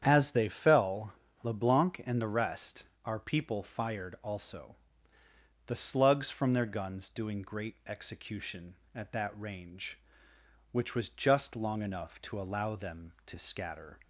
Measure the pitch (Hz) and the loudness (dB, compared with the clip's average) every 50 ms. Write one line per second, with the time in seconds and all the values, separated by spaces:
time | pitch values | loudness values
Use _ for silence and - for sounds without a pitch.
0 | - 143 147 147 139 - - 123 110 104 - - - 160 156 131 101 95 95 107 | 6 8 8 8 6 6 4 2 2 2 -2 4 8 8 8 8 8 4 -2 -4
1 | 110 104 - _ _ _ _ _ - 117 110 101 117 120 127 139 165 185 175 - | -8 -10 -14 _ _ _ _ _ -4 -4 -2 2 4 6 6 6 6 2 0 -6
2 | - 127 120 120 113 107 104 117 113 87 78 - - - - - - _ _ _ | -6 -2 -2 0 0 0 0 0 0 0 -2 -6 -8 -8 -10 -12 -18 _ _ _
3 | _ 117 110 110 _ - - 156 151 - 113 104 95 - - - 113 113 113 101 | _ -6 -6 -6 _ -2 -2 -2 0 -2 -4 -4 -4 -8 -6 -4 -4 -4 -4 -6
4 | 92 92 87 - - 107 104 104 - - - 85 69 - - _ _ _ _ _ | -8 -10 -12 -10 -6 -6 -6 -6 -6 -10 -10 -12 -14 -16 -20 _ _ _ _ _
5 | _ _ _ _ _ _ _ _ _ _ _ _ _ - 120 - - - - 131 | _ _ _ _ _ _ _ _ _ _ _ _ _ -4 -2 0 0 0 4 6
6 | 131 135 143 143 135 - - - 143 127 123 123 120 110 101 107 95 95 95 92 | 6 6 6 4 0 -8 -4 0 2 4 4 2 2 0 -4 -6 -4 -4 -6 -8
7 | 95 - _ - 110 107 104 101 95 - 107 107 107 113 - _ _ - 104 - | -10 -10 _ -6 -6 -4 -4 -6 -6 -6 -8 -8 -8 -8 -10 _ _ -10 -10 -8
8 | - - 104 - - - 107 101 - - - 87 87 87 92 _ _ _ _ 120 | -8 -10 -10 -10 -10 -8 -8 -8 -8 -8 -10 -12 -14 -16 -18 _ _ _ _ -12
9 | 104 - - 113 104 101 104 104 104 107 98 92 87 87 90 95 - - - _ | -10 -6 -4 -4 -4 -4 -6 -8 -10 -10 -8 -10 -12 -14 -12 -10 -10 -12 -12 _
10 | _ _ _ _ _ _ _ _ _ _ _ _ _ _ - 120 120 - - 120 | _ _ _ _ _ _ _ _ _ _ _ _ _ _ -2 -2 -2 0 -4 -4
11 | 107 - _ - - 139 135 143 - - - 120 107 107 107 107 104 101 95 90 | -4 -4 _ 0 4 6 6 6 4 -4 -6 -4 -4 -2 -2 -2 -4 -4 -4 -6
12 | 82 - - - - - - 101 95 92 101 104 104 110 110 104 101 90 82 82 | -8 -8 -12 -16 -12 -8 -6 -6 -6 -4 -4 -2 -2 -4 -4 -6 -8 -10 -10 -10
13 | 82 85 87 _ _ - - 87 - - - - 92 85 80 76 78 78 - - | -14 -16 -18 _ _ -16 -12 -10 -10 -8 -8 -6 -8 -8 -8 -10 -14 -18 -18 -20
14 | - | -20